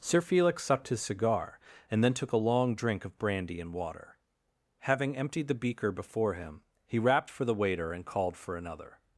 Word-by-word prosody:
Sir 170 Hz, -, +5 dB
Felix 175 Hz, 0 st, +4 dB
sucked 135 Hz, -1 st, +2 dB
his 125 Hz, -3 st, -1 dB
cigar 110 Hz, +2 st, 0 dB, 0.3 s
and 110 Hz, +1 st, +3 dB
then 125 Hz, +1 st, +5 dB
took 135 Hz, 0 st, -4 dB
a -, -, +4 dB
long 120 Hz, +2 st, +3 dB
drink 110 Hz, -3 st, -2 dB
of 95 Hz, -1 st, -12 dB
brandy 95 Hz, -5 st, -2 dB
and 85 Hz, 0 st, -10 dB
water. 90 Hz, 0 st, -8 dB, 0.6 s
Having 135 Hz, +1 st, +1 dB
emptied 145 Hz, +3 st, -3 dB
the 145 Hz, -, +2 dB
beaker 120 Hz, -4 st, -1 dB
before 100 Hz, +3 st, -1 dB
him, 80 Hz, -4 st, -12 dB, 0.2 s
he -, -, -2 dB
rapped 125 Hz, +4 st, +4 dB
for 135 Hz, -, -4 dB
the 120 Hz, -, +2 dB
waiter 90 Hz, -6 st, 0 dB
and 90 Hz, +1 st, -9 dB
called 95 Hz, -3 st, -1 dB
for -, -, -7 dB
another. 85 Hz, -2 st, -12 dB
110 Hz, 195 wpm, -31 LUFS, 90-130 Hz, 0.6 s, Sir